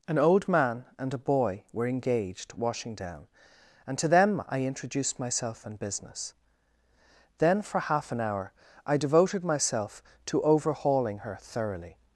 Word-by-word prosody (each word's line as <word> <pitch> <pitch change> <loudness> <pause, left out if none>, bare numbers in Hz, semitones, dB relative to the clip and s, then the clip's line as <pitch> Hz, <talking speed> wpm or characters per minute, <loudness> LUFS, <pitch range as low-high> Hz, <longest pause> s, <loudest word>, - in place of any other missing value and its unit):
An 160 - 0
old 175 +8 +5
man 130 -9 +2
and 130 +1 -5
a - - -3
boy 125 -8 0
were 115 +3 -2
engaged 120 -7 -3
washing 115 -1 -4
down, 90 -6 -11 0.6
and 135 0 -6
to 165 - +1
them 185 +3 +6
I 135 - -2
introduced 135 +1 -3
myself 120 -2 -3
and 105 0 -12
business. 100 -3 -6 1.0
Then 180 +6 +4
for 200 -2 -2
half 150 -4 -1
an 120 - -3
hour 100 -3 -4 0.3
I 145 +1 +3
devoted 170 +7 +4
myself 135 -10 0 0.3
to - - +1
overhauling 140 -7 +2
her 100 -2 -9
thoroughly. 95 -8 -7
130 Hz, 150 wpm, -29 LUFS, 110-155 Hz, 1.0 s, them